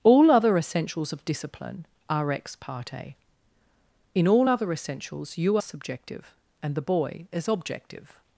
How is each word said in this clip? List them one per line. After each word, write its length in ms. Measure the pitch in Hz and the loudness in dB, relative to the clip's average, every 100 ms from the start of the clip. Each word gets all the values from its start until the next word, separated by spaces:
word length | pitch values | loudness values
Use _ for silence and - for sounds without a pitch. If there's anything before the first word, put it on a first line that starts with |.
All 280 | 220 262 320 | 8 8 8
other 260 | 254 226 185 | 6 4 2
essentials 560 | - 170 160 - 151 | 0 -4 -4 -6 -6
of 100 | 147 | -8
discipline 600 | - 147 147 - - - 160 _ _ | -6 -6 -8 -12 -12 -12 -16 _ _
are 220 | 151 147 | -2 -2
ex 240 | 139 - | -4 -8
parte. 600 | - - 127 120 143 - 139 _ _ _ _ _ _ _ _ _ | -16 -12 -12 -10 -12 -14 -18 _ _ _ _ _ _ _ _ _
In 120 | 185 170 | 2 4
all 220 | 226 262 | 6 4
other 240 | 247 196 | 0 -2
essentials 680 | 160 - 135 - 147 147 - | -4 -6 -10 -10 -12 -10 -2
you 200 | 175 208 | 0 0
subjective 720 | - 147 - 127 - - - _ _ _ | -2 -12 -12 -12 -12 -16 -16 _ _ _
and 120 | 151 | -6
the 80 | 147 | -6
boy 440 | 139 180 131 - 170 | -2 -2 -2 -8 -8
is 160 | 175 165 | -6 -2
objective. 720 | 208 - - _ - - - _ | -4 -4 -12 _ -20 -18 -20 _